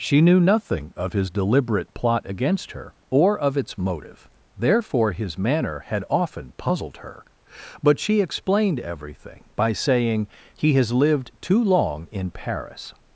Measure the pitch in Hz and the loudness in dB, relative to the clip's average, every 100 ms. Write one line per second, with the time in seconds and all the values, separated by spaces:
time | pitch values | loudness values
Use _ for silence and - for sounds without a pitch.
0 | - 143 165 185 175 220 - 82 71 - | 2 4 6 6 4 2 0 -4 -4 -8
1 | 90 101 95 98 98 127 120 104 82 - | -4 -2 0 0 2 2 2 -2 -2 -4
2 | 120 117 - 98 131 190 - - 101 _ | 0 0 -4 -4 -2 -2 -6 -14 -14 _
3 | _ 135 185 208 143 139 - - 92 82 | _ 2 2 2 0 -2 -4 -4 -4 -4
4 | - - - _ _ - 120 220 - 131 | -10 -20 -20 _ _ -4 0 0 0 0
5 | 110 85 101 90 104 156 104 76 - 104 | 0 0 -6 -2 -2 0 -2 -6 -4 -6
6 | - 151 175 - 67 - - 175 76 - | -2 -2 -2 -6 -14 -8 -4 -4 -6 -12
7 | - - - _ _ - - - 143 147 | -18 -18 -20 _ _ -20 -20 0 2 2
8 | - 214 185 - - 202 208 139 85 82 | 0 0 0 -4 0 2 2 -2 -6 -8
9 | 73 73 - 98 - - 113 107 - 127 | -10 -14 -16 -18 -10 -2 0 0 2 2
10 | 117 110 104 - - _ 156 135 113 123 | 2 0 -2 -8 -20 _ 2 4 2 2
11 | 151 147 127 _ - 208 214 180 92 76 | 2 2 -2 _ 0 2 4 2 2 -4
12 | 80 104 92 - - 80 - - - - | -8 -6 -6 -6 -6 -6 -8 -14 -18 -20
13 | _ | _